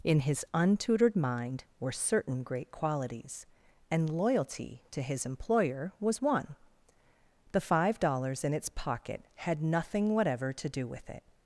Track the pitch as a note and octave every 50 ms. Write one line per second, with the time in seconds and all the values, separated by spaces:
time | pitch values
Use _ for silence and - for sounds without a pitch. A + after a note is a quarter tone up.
0 | - E3+ D#3+ D3+ B2+ D3 C#3+ - - - - E3 E3+ F#3 G#3 G3+ - - A3+ G#3
1 | A#3 A#3+ G#3+ F#3 D3 B2 B2 A#2+ A#2+ B2 C3 B2 - _ _ _ - - - -
2 | - - A3+ - - - C3 B2+ B2 - C3 B2 - _ - - - D#3 D3+ C#3+
3 | C3 A#2+ A#2+ A2+ - C3 - - - - - _ _ - _ _ - _ D#3+ E3
4 | D#3+ D#3 D#3 E3 F#3+ A#3+ C4 G3+ C#3 - - - A#2+ A#2 B2 B2 _ _ - D3
5 | C3 C3 C#3 C3 - B2 C3 - - - A3+ A#3 F#3+ C3+ C3 C3+ C#3+ F#3+ - _
6 | G#3 A3+ A3 - C4 D4 C#4 D#3+ - - C#3+ _ - - _ _ _ - _ _
7 | _ _ _ _ _ _ _ _ _ - - G3 - - F3 D#3+ E3+ G3+ A3+ -
8 | F#3 D#3 C3+ B2+ C3 C3 C3+ - - C#3+ D3 D3+ - - _ - - D3 A#2+ A2+
9 | - - A2 - - _ _ - - F3 E3 D3+ D#3 D#3+ E3 E3+ D#3+ - - G#3
10 | G#3 G#3+ G#3+ A3 G#3 D#3+ B2+ A#2+ C3 C3 C3+ - - D3 - C#3 B2+ A#2 B2+ -
11 | - - - - _ - _ _ _